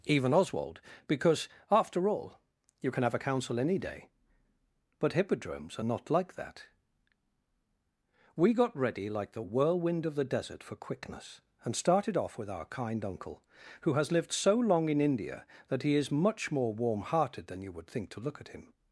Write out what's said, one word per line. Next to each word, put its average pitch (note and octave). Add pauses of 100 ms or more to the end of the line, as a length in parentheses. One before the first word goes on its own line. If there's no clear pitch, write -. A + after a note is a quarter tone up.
Even C3+
Oswald, D3 (260)
because D3+ (220)
after G3+
all - (420)
you C3
can B2+
have A#2+
a A#2
council B2+
any E3
day, D2 (920)
but D3+
Hippodromes G2
are -
not A2+
like F3+
that. - (1700)
We F#3+
got A#3+
ready G#2+
like G#2
the A2+
whirlwind E3
of D#3
the C#3
desert A#2+
for -
quickness, - (240)
and A#2
started F#3+
off G#2+
with G#2
our F2
kind A2+
uncle, F2 (400)
who D#3
has D3
lived E3+
so -
long F#3
in D3
India A2+ (240)
that C3
he D3
is C#3+
much F3+
more B2+
warm A2+
hearted B2
than F#2
you F#2+
would E2
think G2
to -
look C#3
at -
him. - (180)